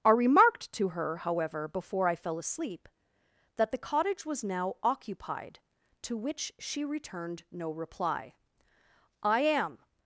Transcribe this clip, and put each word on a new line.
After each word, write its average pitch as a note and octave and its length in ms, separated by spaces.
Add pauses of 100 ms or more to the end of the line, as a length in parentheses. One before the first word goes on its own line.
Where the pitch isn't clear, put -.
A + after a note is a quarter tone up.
I A3 60
remarked C4 640
to G3 160
her, E3 280
however, D#3+ 500
before F#3+ 400
I F3 80
fell E3 240
asleep, G#3 500 (680)
that A3 140
the C4+ 60
cottage F4 480
was D4+ 180
now F#3 380
occupied, - 800 (420)
to A#3 160
which C#4 400
she - 260
returned F3+ 680
no E3+ 180
reply. D#3+ 640 (880)
"I G#3+ 200
am C4 380 (260)